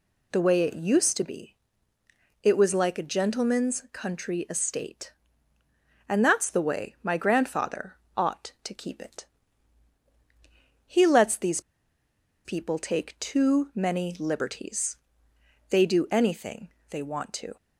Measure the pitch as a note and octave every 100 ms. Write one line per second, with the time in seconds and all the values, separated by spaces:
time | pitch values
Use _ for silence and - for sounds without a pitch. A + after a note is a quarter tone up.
0 | _ _ _ F#3+ F3+ F3+ E3+ - E3+ D4+
1 | - - F3+ - - _ _ _ _ _
2 | _ _ _ _ G#3 G3 G3 F#3 F3+ F3
3 | D#3 F#3+ G3 A#3 A#3+ B3 B3 A#3+ - -
4 | F#3 F3 - F3 - - - - - -
5 | - _ _ _ _ _ _ _ _ _
6 | - G3+ B3+ A4 - F3+ D3+ - - _
7 | - F3 G3 B3 B3+ - - - F#3+ _
8 | _ - F3 - - _ - - - -
9 | - - - _ _ _ _ _ _ _
10 | _ _ _ _ _ _ _ _ _ F4
11 | F4+ C4+ G#3+ - F3+ D#3+ _ _ _ _
12 | _ _ _ _ - E3+ E3 D#3+ - E3
13 | - - - C#4 C4+ C#4 C#4+ G3+ F#3 F3+
14 | F3+ F3 D#3 D3+ B2 - - - - -
15 | _ _ _ _ _ _ _ F#3+ F#3 F3+
16 | - G#3+ A3+ E3+ - - F3+ _ _ D3+
17 | C#3+ D3 - - - - _